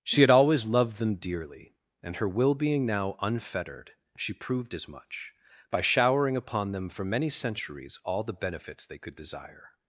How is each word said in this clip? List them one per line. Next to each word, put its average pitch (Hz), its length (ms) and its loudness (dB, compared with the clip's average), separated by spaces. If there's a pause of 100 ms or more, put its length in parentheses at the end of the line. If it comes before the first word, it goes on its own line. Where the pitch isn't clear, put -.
She - 180 4
had 131 80 10
always 135 360 8
loved 113 320 2
them 110 180 0
dearly, 82 580 -8 (280)
and 87 160 -8
her 107 100 -2
will 123 280 2
being 147 300 0
now 101 360 -2
unfettered, 90 720 -4 (260)
she - 160 -6
proved 123 400 -6
as 104 140 -6
much, - 460 -14 (360)
by 90 120 0
showering 131 540 4
upon 104 360 -2
them 95 180 -6
for - 140 -8
many 123 260 -2
centuries 76 760 -6
all 95 200 -4
the 113 80 -6
benefits 90 540 -6
they - 120 -16
could - 180 -14
desire. - 540 -8 (180)